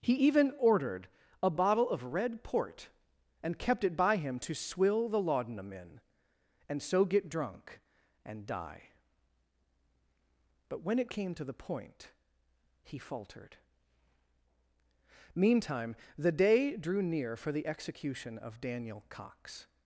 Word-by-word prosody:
He 240 - +4
even 285 +1 +6
ordered 140 - +3 0.4
a 185 - +5
bottle 205 +8 +4
of 125 - -3
red 220 - -3
port - - -3 0.5
and 165 +1 -4
kept 250 -3 +1
it 185 -4 +2
by 185 +5 +5
him 135 -8 -4
to 160 - -5
swill 190 +9 +1
the 215 -1 +2
laudanum 120 - -2
in, 90 -4 -16 0.7
and 145 -1 -4
so 185 +5 +4
get 195 -2 +1
drunk 145 - -7 0.5
and 105 -1 -12
die. - - -8 1.9
But - - -7
when 220 +8 +1
it 245 -2 -1
came 190 -4 -5
to 155 -3 -8
the 135 - -8
point - - -10 0.7
he - - -12
faltered. - - -12 1.8
Meantime 165 - +3 0.2
the 175 +4 +3
day 220 - +5
drew 190 +1 -1
near 155 -11 -2
for 115 +7 -5
the 150 +1 -4
execution 135 -6 -7
of 115 0 -14
Daniel 120 -5 -7
Cox. - - -14
165 Hz, 135 wpm, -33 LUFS, 125-210 Hz, 1.9 s, even